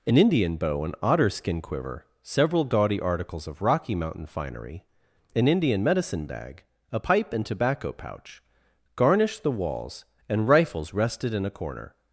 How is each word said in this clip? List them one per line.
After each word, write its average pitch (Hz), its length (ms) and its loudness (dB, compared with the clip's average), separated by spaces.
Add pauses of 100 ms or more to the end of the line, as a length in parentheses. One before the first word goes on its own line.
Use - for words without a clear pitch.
An 117 100 6
Indian 123 400 4
bow 76 260 -2
and 78 200 -4
otter 127 260 4
skin 85 320 -4
quiver, 65 460 -8 (160)
several 160 400 0
gaudy 104 360 2
articles 87 480 -4
of 76 140 -10
Rocky 123 320 0
Mountain 80 320 -4
finery, 67 640 -10 (480)
an 117 120 4
Indian 147 360 2
medicine 143 420 0
bag, 64 380 -12 (280)
a 110 80 -4
pipe 196 360 0
and 107 120 -2
tobacco 120 460 -2
pouch, - 500 -14 (540)
garnished 202 480 2
the 147 80 0
walls, 76 540 -6 (240)
and 110 180 0
rifles 139 460 2
rested 113 400 -2
in 101 120 -2
a 98 60 -4
corner. 64 440 -10 (180)